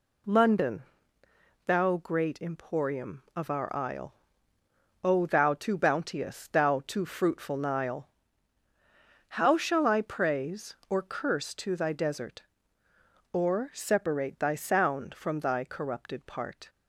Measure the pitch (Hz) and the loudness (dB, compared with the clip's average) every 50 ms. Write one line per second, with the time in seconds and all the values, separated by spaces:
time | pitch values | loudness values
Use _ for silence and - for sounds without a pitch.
0 | _ _ _ _ _ 202 202 220 226 226 214 190 160 123 110 - - _ _ _ | _ _ _ _ _ 4 6 6 8 6 6 4 2 0 -2 -6 -12 _ _ _
1 | _ _ _ _ _ _ _ _ _ _ _ _ _ - 180 175 185 185 180 170 | _ _ _ _ _ _ _ _ _ _ _ _ _ 2 2 4 4 4 2 0
2 | _ - 170 165 160 160 151 - 175 170 165 - - - 175 160 147 135 143 131 | _ -2 0 0 0 0 -2 -6 -8 -8 -8 -10 -10 -4 -2 0 0 0 -2 -4
3 | 127 - 165 135 _ _ _ 170 156 - 147 143 131 - - 143 135 127 139 135 | -6 -10 -12 -14 _ _ _ -8 -4 -4 -4 -4 -4 -4 -4 -4 -4 -4 -6 -8
4 | - - _ _ _ _ _ _ _ _ _ _ _ _ _ _ _ _ _ _ | -10 -12 _ _ _ _ _ _ _ _ _ _ _ _ _ _ _ _ _ _
5 | - 185 185 180 175 165 - 151 143 147 147 - - - 208 156 - 156 143 160 | 2 2 4 4 2 4 4 4 4 4 2 0 -2 -4 0 2 4 4 4 2
6 | 165 - - 147 - - - - - - - 160 147 143 143 131 - - - 208 | -2 -6 -6 -6 -6 -6 -8 -14 -16 0 2 4 4 4 2 0 -2 -4 -4 -4
7 | 180 - - - 185 170 160 - - - 143 139 143 143 135 135 131 127 120 143 | -4 -4 -2 2 2 2 2 0 -6 -6 -4 -4 -2 -2 -2 -2 -2 -4 -4 -8
8 | 135 _ _ _ _ _ _ _ _ _ _ _ _ _ _ _ _ _ _ _ | -10 _ _ _ _ _ _ _ _ _ _ _ _ _ _ _ _ _ _ _
9 | _ _ _ _ _ _ - 220 220 254 311 320 - - 339 330 302 233 214 214 | _ _ _ _ _ _ -4 2 4 4 4 4 2 0 2 2 4 4 2 2
10 | 214 - - - 190 160 147 139 131 147 185 214 - - - _ _ _ 196 190 | 0 -4 -2 0 0 0 2 0 -2 -6 -8 -10 -12 -18 -20 _ _ _ -4 -4
11 | 190 _ - - - 285 190 143 - - - - - 202 185 165 170 156 156 147 | -4 _ -10 -6 -2 -2 -2 -2 -2 -8 -12 -8 -4 -4 -2 -2 -2 -2 -2 0
12 | 165 151 143 - 120 - _ - _ _ _ _ _ _ _ _ _ _ _ _ | -2 -2 -2 -4 -8 -10 _ -18 _ _ _ _ _ _ _ _ _ _ _ _
13 | _ _ _ _ _ _ - 175 175 175 180 208 254 285 - - - - 214 202 | _ _ _ _ _ _ -2 0 0 2 0 0 -4 -6 -10 -12 0 0 0 2
14 | - 170 151 143 139 135 - _ 147 147 151 143 - - 190 190 185 147 139 139 | 2 0 -2 -2 -2 -4 -4 _ -2 -2 -2 -4 -2 2 2 4 4 2 0 -2
15 | - 143 - - - 165 156 151 143 139 127 123 127 _ - - 156 139 120 120 | -8 -12 -16 -8 -6 -4 -4 -2 0 0 0 0 -4 _ -8 -8 -6 -6 -6 -6
16 | _ - 135 123 _ - - 131 120 - - _ - - _ _ _ | _ -10 -12 -12 _ -12 -8 -8 -8 -8 -10 _ -20 -20 _ _ _